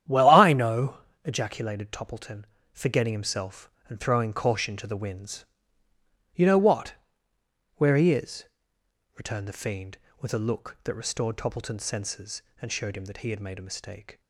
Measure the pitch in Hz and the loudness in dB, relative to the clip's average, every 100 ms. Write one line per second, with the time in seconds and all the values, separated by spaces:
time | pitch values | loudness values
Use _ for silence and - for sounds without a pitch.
0 | - 131 131 160 196 135 117 113 135 - | 2 6 10 10 10 6 2 0 -2 -6
1 | _ _ 165 127 113 - 110 104 104 - | _ _ -8 -4 -6 -6 -8 -8 -10 -12
2 | 117 113 - 104 104 _ _ - 139 123 | -12 -12 -12 -16 -16 _ _ -6 -2 0
3 | 113 107 101 104 95 - - _ _ 110 | -2 -4 -4 -6 -8 -14 -20 _ _ -8
4 | - 120 110 104 127 110 - 101 101 101 | 0 0 0 0 0 0 -4 -8 -8 -8
5 | 104 92 101 - _ _ _ _ _ _ | -6 -10 -12 -14 _ _ _ _ _ _
6 | _ _ _ - 180 196 208 120 - - | _ _ _ 2 4 6 6 2 -4 -18
7 | _ _ _ _ _ _ _ _ 143 143 | _ _ _ _ _ _ _ _ 4 6
8 | 175 135 - - - _ _ _ _ _ | 4 2 -2 -16 -18 _ _ _ _ _
9 | _ - - 110 101 - 117 98 95 - | _ -16 -8 -8 -8 -8 -6 -6 -10 -18
10 | _ _ 110 113 110 110 - - - 110 | _ _ -6 -2 -2 -4 -8 -10 -8 -6
11 | - - 113 113 120 120 - 107 - 107 | -8 -4 -4 -4 -6 -6 -10 -8 -6 -6
12 | 101 - 107 - _ _ 117 - 107 98 | -8 -12 -12 -16 _ _ -8 -6 -6 -8
13 | 95 98 117 101 98 95 95 - - 98 | -12 -10 -8 -8 -10 -12 -12 -14 -14 -16
14 | - - | -18 -20